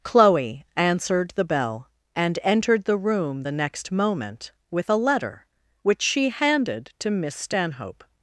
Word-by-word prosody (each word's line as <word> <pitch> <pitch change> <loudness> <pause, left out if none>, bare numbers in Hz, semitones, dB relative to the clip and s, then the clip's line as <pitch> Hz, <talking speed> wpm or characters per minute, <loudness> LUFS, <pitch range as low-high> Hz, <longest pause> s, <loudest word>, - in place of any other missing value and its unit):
Chloe 155 - +5
answered 175 +1 +1
the 195 - +1
bell 130 -7 -2 0.3
and 170 0 0
entered 220 +1 +3
the 210 -1 +2
room 185 -10 -2
the 140 +1 -6
next 145 +4 -4
moment 185 - -2 0.2
with 175 +2 -3
a 215 - +4
letter, 270 +6 0 0.4
which 205 -1 +2
she 270 -2 +3
handed 260 - 0
to 215 - -2
Miss 165 -8 -3
Stanhope. 165 - -4
180 Hz, 145 wpm, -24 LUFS, 145-215 Hz, 0.4 s, Chloe